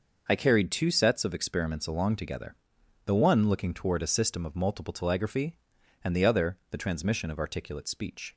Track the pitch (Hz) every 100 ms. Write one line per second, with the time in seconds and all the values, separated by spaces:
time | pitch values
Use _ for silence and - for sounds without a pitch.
0 | _ _ - 104 139 113 90 - 165 -
1 | 113 - 104 80 - 90 80 78 - 80
2 | 98 107 82 65 - - _ _ _ _
3 | - 101 165 135 104 95 90 - 95 85
4 | 80 - 110 92 80 87 92 - - -
5 | 87 90 107 135 147 - _ _ _ _
6 | - 87 98 107 85 90 _ - 98 80
7 | 92 110 82 76 76 80 - 76 - -
8 | 92 - -